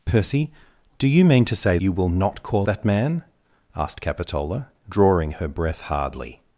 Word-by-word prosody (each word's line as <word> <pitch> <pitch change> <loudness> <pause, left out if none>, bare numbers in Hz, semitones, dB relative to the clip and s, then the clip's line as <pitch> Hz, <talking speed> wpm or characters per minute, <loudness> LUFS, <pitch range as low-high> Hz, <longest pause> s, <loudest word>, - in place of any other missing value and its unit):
"Percy, 140 +8 +2 0.5
do 135 - +2
you 170 +7 +6
mean 130 -8 +7
to 115 - -1
say 95 -4 +3
you 95 0 +1
will 90 0 0
not 95 +4 -1
call 105 -2 -1
that 105 0 -2
man?" 125 +11 0 0.5
asked - - -5
Capitola, 115 - -5 0.2
drawing 95 -5 +3
her 80 0 -6
breath 80 +3 -5
hardly. 70 -3 -6
100 Hz, 165 wpm, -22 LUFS, 85-125 Hz, 0.5 s, mean